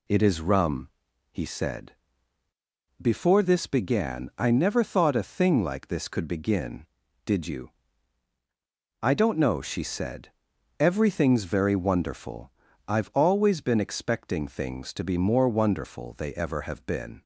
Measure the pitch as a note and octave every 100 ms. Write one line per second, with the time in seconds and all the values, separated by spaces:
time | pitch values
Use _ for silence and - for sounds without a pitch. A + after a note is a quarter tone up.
0 | _ G2+ G#2 E2 D#2+ G2 E2 C2 - _
1 | _ _ _ - D#2 - D#2 A1+ G1+ _
2 | _ _ _ _ _ _ _ _ _ _
3 | A#2 A2 F3 G3+ F#3 F3+ - C3+ F#2+ A2+
4 | C#2+ B1+ B1+ - A#2+ A#2+ F3+ A#3 A3 G3
5 | D#3+ B2 - - F#3 C#3+ D#2+ C#2 - E2
6 | - - D#2 E2+ F#2 G2+ B1 A#1 - _
7 | _ _ - G2 E2 C2+ B1 _ _ _
8 | _ _ _ _ _ _ _ _ _ _
9 | A2+ C#3+ A3+ D#3 C#3 D2 - - D#2 -
10 | C2 B1 - _ _ _ _ _ D#3 G3
11 | A3 - C#3 B2 F#2 G2 G2+ G2+ F2+ F2+
12 | D#2 C2 - A1+ B1 _ _ _ - G#2+
13 | G2+ C#3 D#3+ G3+ G#3 E3 B2+ A2+ G2+ -
14 | - A#2 - F2 D2 - C2 B1+ C2+ -
15 | F2+ F2 F#2+ B2 B2+ G#2+ G#2+ F#2+ C2 -
16 | A#1+ - D2+ D#2 E2 D2+ C#2+ C#2 - D2+
17 | A#1 A1+